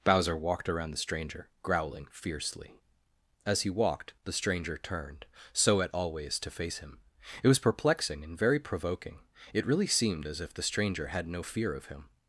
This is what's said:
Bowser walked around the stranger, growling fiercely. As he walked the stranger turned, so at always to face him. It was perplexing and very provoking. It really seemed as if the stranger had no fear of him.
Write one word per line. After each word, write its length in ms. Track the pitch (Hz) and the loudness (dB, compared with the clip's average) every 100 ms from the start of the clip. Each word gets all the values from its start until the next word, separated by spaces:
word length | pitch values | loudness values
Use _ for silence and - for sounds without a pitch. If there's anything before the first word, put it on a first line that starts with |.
Bowser 340 | - 95 85 80 | 6 6 4 0
walked 320 | 82 87 - | 0 0 0
around 220 | 82 82 | -2 -2
the 60 | 76 | -6
stranger, 520 | - 80 76 78 - _ | -4 -4 -6 -10 -16 _
growling 440 | - 87 78 - 69 | 0 2 2 -6 -14
fiercely. 640 | - 92 76 - - - - _ _ _ _ _ _ | -8 -6 -4 -6 -8 -16 -20 _ _ _ _ _ _
As 160 | - 101 | 0 0
he 80 | 101 | 0
walked 440 | 92 104 73 - _ | 2 2 2 -8 _
the 60 | - | -6
stranger 460 | - - 90 80 78 | -2 0 0 -2 -6
turned, 480 | - 87 71 73 - - - | -6 -6 -6 -14 -18 -20 -6
so 300 | - - 101 | 2 6 6
at 120 | 90 | 4
always 460 | 87 87 78 73 - | 0 -2 -4 -6 -6
to 120 | - | -6
face 260 | - 76 - | -6 -6 -6
him. 220 | 73 - _ _ - - | -12 -16 _ _ -16 2
It 40 | - | 6
was 120 | 131 | 6
perplexing 640 | 113 - 147 165 - 73 | 4 4 2 2 0 -6
and 140 | 78 82 | -8 2
very 220 | 110 147 | 4 2
provoking. 600 | - 87 85 90 - - _ - - | 0 -2 -2 -2 -6 -14 _ -20 -4
It 120 | 104 | -2
really 220 | 87 160 202 | 2 2 4
seemed 380 | - 110 82 | 4 2 0
as 140 | 73 76 | -4 -6
if 140 | 82 | -8
the 80 | - | -4
stranger 460 | - - 104 85 73 | -2 0 0 0 -4
had 200 | 92 82 | -4 -4
no 160 | 87 | -6
fear 320 | - 113 110 | -4 -2 -2
of 120 | 69 - | -4 -10
him. 240 | 69 69 _ | -16 -16 _